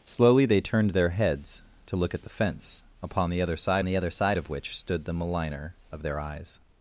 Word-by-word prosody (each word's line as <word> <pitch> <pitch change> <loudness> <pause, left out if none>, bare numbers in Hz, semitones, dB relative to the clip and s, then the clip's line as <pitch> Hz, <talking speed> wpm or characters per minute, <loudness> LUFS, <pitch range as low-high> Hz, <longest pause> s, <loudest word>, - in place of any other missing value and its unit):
Slowly 125 +3 +7
they 105 -6 +5
turned 110 -2 +2
their 90 -2 +3
heads 85 -7 0 0.3
to - - -4
look 90 -1 -1
at - - -6
the - - -15
fence, - - -2 0.2
upon 90 -2 -1
the 90 +1 -1
other 85 -3 -1
side 95 +2 +2
the 95 +1 0
other 90 -2 -1
side 100 +2 +2
of 80 -4 -5
which 70 -2 -5
stood 85 -5 -3
the 85 - -4
maligner 85 -2 -4 0.2
of - - -12
their 75 0 -3
eyes. 75 0 -9
90 Hz, 220 wpm, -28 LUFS, 80-95 Hz, 0.3 s, Slowly